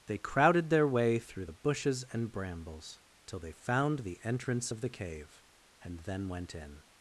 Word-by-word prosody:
They 105 - -3
crowded 165 - +5
their 155 -2 +6
way 120 -3 +3
through 95 -5 -11
the 80 -3 -12
bushes 135 - -1
and 115 -1 -4
brambles 85 -6 -10 0.3
till 95 - -10
they 85 -2 -12
found 140 - 0
the 90 -7 -9
entrance 120 +1 -2
of 115 -2 -7
the 125 - -2
cave, 80 -7 -12 0.4
and 85 -1 -11
then 95 +2 -6
went 90 -1 -9
in. 75 -2 -14
110 Hz, 180 wpm, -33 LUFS, 85-125 Hz, 0.4 s, their